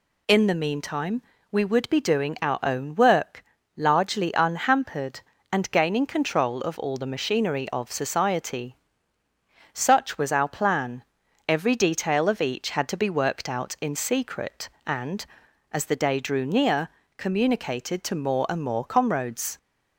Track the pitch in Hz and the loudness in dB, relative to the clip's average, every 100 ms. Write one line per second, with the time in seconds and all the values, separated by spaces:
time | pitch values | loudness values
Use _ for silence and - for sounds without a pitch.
0 | _ _ - 214 208 170 151 147 - 147 | _ _ 4 4 6 2 -2 -4 -4 -6
1 | 165 233 _ _ _ 208 202 233 - 311 | -4 -6 _ _ _ -2 2 0 2 0
2 | - 147 143 156 151 135 - 131 143 156 | 2 2 0 -2 -2 0 0 -2 -4 4
3 | 247 175 - - _ _ _ - 151 156 | 6 6 2 -12 _ _ _ 0 4 4
4 | 190 214 170 - 165 170 - 269 262 151 | 2 -2 0 2 2 0 2 2 0 -6
5 | 135 - _ _ _ 196 185 175 160 214 | -8 -10 _ _ _ -2 2 2 2 0
6 | 277 - - 165 123 123 165 160 139 135 | 0 -2 0 0 0 -2 -6 -4 -6 -4
7 | 131 131 - 214 208 139 135 127 120 - | -6 -6 -2 0 2 -2 -2 -6 -6 -6
8 | 143 170 196 175 - 127 123 - _ _ | -2 0 2 0 -4 -8 -8 -14 _ _
9 | _ _ _ _ _ _ - - - 262 | _ _ _ _ _ _ -18 -2 4 4
10 | - - 143 143 143 - 202 170 123 123 | 4 -4 0 2 0 0 0 2 -2 -8
11 | _ _ _ _ - 156 202 240 175 160 | _ _ _ _ -2 0 2 2 2 0
12 | 165 147 170 214 143 127 - 151 143 185 | 0 2 2 2 -2 -4 -4 -4 -2 -2
13 | 208 156 135 - - 123 127 - 151 147 | -2 0 0 -2 -6 -6 -6 -6 -6 -6
14 | - 262 247 - - _ - _ - 135 | -2 -2 -2 -8 -10 _ -18 _ -6 -6
15 | 123 196 - - _ _ _ 151 - 139 | -4 -8 -10 -20 _ _ _ -6 -2 0
16 | 143 135 131 139 131 214 269 143 165 _ | 0 0 -2 -2 0 0 2 0 -2 _
17 | _ - 190 190 254 233 - 123 - 185 | _ -8 -4 0 0 0 -4 -6 -6 -8
18 | - 170 139 131 - 170 139 113 127 254 | -4 -4 0 0 0 -2 -2 -4 0 0
19 | 247 147 123 113 - - _ _ _ | 2 0 -2 -6 -10 -10 _ _ _